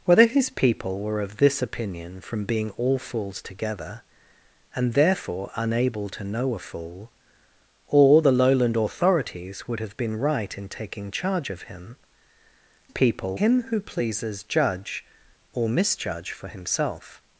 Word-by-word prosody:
Whether 175 +6 +9
his 260 +2 +2
people 100 -6 0
were 105 +1 -2
of 100 +1 -7
this 140 0 +4
opinion 95 -7 -6
from 105 +4 -5
being 110 0 -1
all 125 +6 +1
fools 105 -6 -6
together, 100 -3 -7 0.7
and 125 -1 0
therefore 140 - +2
unable 115 -2 -1
to 100 - -9
know 115 +5 -2
a - - -8
fool, 90 +6 -11 0.8
or 145 +2 +8
the 145 -4 +5
lowland 130 -2 +4
authorities 110 - 0
would 115 -2 -3
have 110 -1 -7
been 115 -3 -3
right 135 -4 -1
in 100 0 -9
taking 100 -1 -8
charge 180 - -2
of 95 -1 -8
him, 90 +8 -14 0.9
people 110 -7 0
him 240 +4 +4
who 230 -1 -2
pleases 110 - -4
judge 95 -2 -1 0.5
or 115 -2 -1
misjudge 120 - 0
for - - -11
himself. 90 -2 -4
115 Hz, 140 wpm, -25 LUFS, 100-135 Hz, 0.9 s, Whether